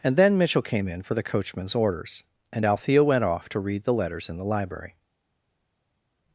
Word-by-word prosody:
And 130 Hz, 0 st, +1 dB
then 195 Hz, +1 st, +7 dB
Mitchell 175 Hz, -4 st, +3 dB
came 100 Hz, -5 st, -2 dB
in 90 Hz, +1 st, -8 dB
for -, -, -5 dB
the 115 Hz, -2 st, -2 dB
coachman's 95 Hz, -1 st, -4 dB
orders, 105 Hz, -8 st, -1 dB, 0.3 s
and 110 Hz, -2 st, -1 dB
Althea 135 Hz, +8 st, +4 dB
went 130 Hz, -5 st, +3 dB
off 85 Hz, -3 st, -2 dB
to 105 Hz, -, -3 dB
read 100 Hz, +1 st, -5 dB
the 125 Hz, -, +1 dB
letters 85 Hz, -8 st, -3 dB
in 85 Hz, -, -9 dB
the 95 Hz, -, -8 dB
library. 100 Hz, -3 st, -5 dB
105 Hz, 190 wpm, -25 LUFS, 95-125 Hz, 0.3 s, then